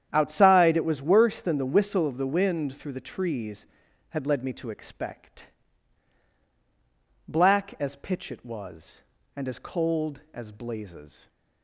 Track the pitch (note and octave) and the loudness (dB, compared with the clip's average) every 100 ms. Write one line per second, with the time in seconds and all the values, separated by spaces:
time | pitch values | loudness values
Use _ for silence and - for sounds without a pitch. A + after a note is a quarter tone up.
0 | _ D3+ D3 - G3 F#3 E3+ D#3+ D#3 C#3 | _ -2 -2 6 8 8 6 4 0 -2
1 | C#3 G#3 A#3 - F3+ D3 C3 E3 G3+ G3 | 4 6 6 0 -2 -2 2 2 2 0
2 | D#3 B2+ C3+ D#3+ G3 E3+ D3 B2+ D3+ B2+ | 0 -2 -2 0 0 0 -4 -6 -10 -10
3 | - - F#3 C3+ G#2+ G#2 - _ _ _ | -10 -4 -2 -2 -6 -10 -16 _ _ _
4 | _ D#3+ C3+ C#3 C3 B2 A#2+ G#2 - - | _ -6 0 -2 -2 -6 -10 -10 -14 -10
5 | A2+ - _ - - _ _ _ _ _ | -10 -10 _ -20 -20 _ _ _ _ _
6 | _ _ _ _ _ _ _ _ _ _ | _ _ _ _ _ _ _ _ _ _
7 | _ _ - D3+ F#3 G3+ - - C#3 - | _ _ -4 4 4 4 -2 -6 -6 -6
8 | - F#3 - A#2+ A#2+ A2 F#2+ E2 - - | -6 -4 -4 -12 -10 -10 -10 -14 -18 -20
9 | _ _ _ - C3 B2 - F3 E3 E3 | _ _ _ -8 -8 -8 -8 -2 0 0
10 | D#3 C#3 _ A#2+ A2 G#2 A#2+ A2+ G2+ E2+ | -4 -8 _ -14 -14 -10 -8 -8 -8 -14
11 | D2+ - - _ _ _ | -16 -20 -20 _ _ _